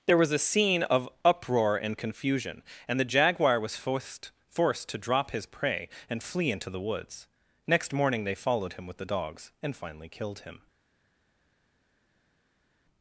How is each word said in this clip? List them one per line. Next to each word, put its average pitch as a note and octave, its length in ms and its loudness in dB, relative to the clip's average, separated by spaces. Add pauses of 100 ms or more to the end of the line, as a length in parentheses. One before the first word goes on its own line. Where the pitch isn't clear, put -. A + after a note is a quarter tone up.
There F3 100 8
was D#3+ 140 6
a D3 80 2
scene F#3+ 440 2
of B2+ 260 2 (140)
uproar A#2+ 540 4
and G#2+ 200 -2
confusion, A2+ 640 -4 (240)
and B2 120 -2
the C3 60 2
jaguar C#3 540 4
was G#2+ 160 -4
forced - 560 -6 (180)
forced D#3+ 400 0
to - 80 -8
drop A#2+ 340 0
his A2+ 140 -4
prey F#2+ 420 -4 (220)
and A#2 120 -4
flee E3+ 300 -2
into G2 180 -6
the F#2 120 -6
woods. G2+ 440 -6 (420)
Next E3 260 0
morning C3 320 0
they G2 100 -2
followed G#2 380 -2
him F#2 120 -12
with F2+ 120 -12
the F#2+ 80 -8
dogs, F2 480 -6 (100)
and C#3+ 140 -6
finally D#2 320 -12
killed G2+ 320 -8
him. E2 220 -16 (2500)